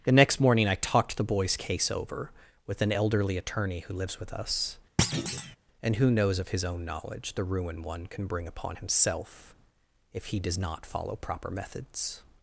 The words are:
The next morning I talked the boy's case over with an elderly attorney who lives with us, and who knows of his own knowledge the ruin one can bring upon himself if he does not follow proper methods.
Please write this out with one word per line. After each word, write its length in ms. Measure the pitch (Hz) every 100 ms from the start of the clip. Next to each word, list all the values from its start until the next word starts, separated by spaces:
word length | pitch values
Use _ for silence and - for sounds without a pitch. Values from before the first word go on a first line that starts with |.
The 80 | -
next 280 | 131 139 -
morning 280 | 135 113 104
I 60 |
talked 440 | 95 - 120 - -
the 60 |
boy's 340 | 107 101 92
case 360 | - - 92 -
over 400 | 95 - - - - - _ -
with 120 | 101
an 100 | 104
elderly 480 | 101 110 107 98 92
attorney 400 | - - 101 87
who 160 | -
lives 240 | 92 92 -
with 120 | 98
us, 460 | - - - - - _ - - - - - - - _ _
and 140 | 117
who 160 | 110 135
knows 260 | 113 101 95
of 120 | 92
his 140 | 92
own 220 | 90 87
knowledge 480 | 82 78 - - -
the 120 | -
ruin 380 | 92 95 87 82
one 220 | 78 85
can 220 | 90 - 98
bring 200 | 87 85
upon 300 | - 87
himself 800 | 85 - - 104 85 - - - - _ _ _ _ _
if 120 | - -
he 140 | 104
does 180 | 90 87
not 260 | 87 80
follow 300 | - - 85
proper 380 | 104 - 82 -
methods. 720 | 98 98 - 131 - - - - _